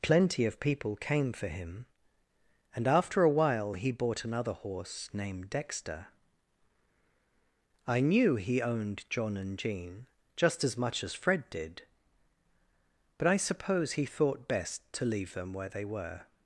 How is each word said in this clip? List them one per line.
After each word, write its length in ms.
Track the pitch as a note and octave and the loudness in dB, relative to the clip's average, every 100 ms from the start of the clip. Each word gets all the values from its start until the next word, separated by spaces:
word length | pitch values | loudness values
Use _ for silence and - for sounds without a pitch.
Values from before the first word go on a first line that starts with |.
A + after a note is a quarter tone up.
Plenty 440 | - E3 F#3 - | 6 6 6 4
of 140 | A2+ - | 0 2
people 360 | D3 C#3 G#2+ | 0 0 -2
came 360 | G#2 - D3 C3+ | -4 0 2 2
for 160 | - F#2+ | -2 -6
him, 380 | E2 E2+ F#2+ B2 _ _ _ _ _ _ _ _ | -6 -8 -10 -14 _ _ _ _ _ _ _ _
and 120 | - A#2+ | -2 4
after 340 | D#3+ - - | 4 4 4
a 80 | E3 | 6
while 440 | D3 D#3 A#2 G#2 | 6 4 2 -2
he 180 | F#2 C3 | -2 -2
bought 340 | A#2 A#2+ A2 | 0 -2 0
another 280 | A2+ A#2 A#2 | -2 -2 -2
horse 560 | F2+ G#2 F#2 F#2 - - | -4 -6 -6 -8 -12 -8
named 360 | G2+ G2+ F#2 F#2 | -6 -4 -6 -4
Dexter. 580 | C#3+ - - - D#2+ G2 _ _ _ _ _ _ _ _ _ _ _ _ _ _ _ _ _ | -6 -4 -8 -6 -10 -12 _ _ _ _ _ _ _ _ _ _ _ _ _ _ _ _ _
I 140 | - B2 | 0 2
knew 360 | C#3+ G#3+ A#3 | 4 6 4
he 260 | A#2+ F#2 B2 | 2 2 0
owned 440 | A#2+ A#2 G#2 G2 - | 2 0 -2 -6 -4
John 260 | - A2 G2+ | -4 -2 -2
and 220 | F#2+ G2 | -4 -4
Jean 480 | A2+ G2 F2 G2 B2+ _ _ | -4 -4 -8 -14 -18 _ _
just 280 | - E3+ - | 2 2 2
as 120 | C3+ | -2
much 280 | A#2+ A#2+ - | 0 -2 -2
as 100 | F2+ | -6
Fred 300 | - - F#3 - | -2 0 0 -2
did, 320 | E2 E2 E2+ - _ _ _ _ _ _ _ _ _ _ _ _ _ | -8 -8 -12 -20 _ _ _ _ _ _ _ _ _ _ _ _ _
but 80 | D#3+ | 2
I 100 | G3 | 2
suppose 540 | - F3+ - F#3 D3+ | 0 -4 0 0 0
he 140 | - | -2
thought 420 | C#3 - D3 - - | -4 2 2 2 -2
best 340 | A2+ F2 - _ | -2 -2 -10 _
to 120 | - | -4
leave 300 | B2 G#2+ F#2+ | -2 -2 -4
them 180 | F#2+ F#2 | -6 -6
where 160 | F#2+ F#2+ | -6 -6
they 160 | G2+ | -6
were. 360 | G#2 G#2+ E2+ F2 - _ | -6 -6 -6 -10 -16 _